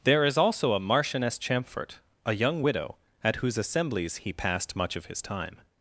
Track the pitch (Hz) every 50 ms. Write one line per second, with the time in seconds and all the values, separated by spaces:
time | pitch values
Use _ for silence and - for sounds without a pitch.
0 | - 127 143 151 147 143 131 151 175 220 220 - - 127 104 98 95 98 117 143
1 | 143 - - 135 123 120 - - - - 127 127 123 - - - - - - -
2 | _ _ _ _ _ 113 110 101 113 135 165 165 143 147 120 92 71 - - _
3 | _ _ _ _ - - - - - 123 110 110 104 - - 165 170 156 117 95
4 | 85 85 - - - 104 90 - - 95 90 90 - - - - 90 87 - 90
5 | - - - - - - 101 95 80 80 - - _ _ _ _